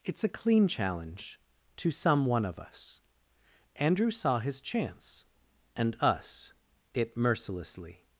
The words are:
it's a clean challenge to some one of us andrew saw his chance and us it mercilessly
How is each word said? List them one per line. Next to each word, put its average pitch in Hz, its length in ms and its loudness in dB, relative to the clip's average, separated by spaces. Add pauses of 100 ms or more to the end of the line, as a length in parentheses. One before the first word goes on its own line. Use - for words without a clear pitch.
it's - 200 -4
a 214 60 0
clean 220 420 4
challenge 87 720 -4 (360)
to 165 140 0
some 147 380 2
one 120 200 2
of 87 120 -6
us - 440 -12 (720)
andrew 185 340 4
saw 131 280 0
his 131 220 -4
chance - 680 -6 (500)
and 113 240 0
us - 540 0 (400)
it 117 220 -2
mercilessly 95 880 -2 (140)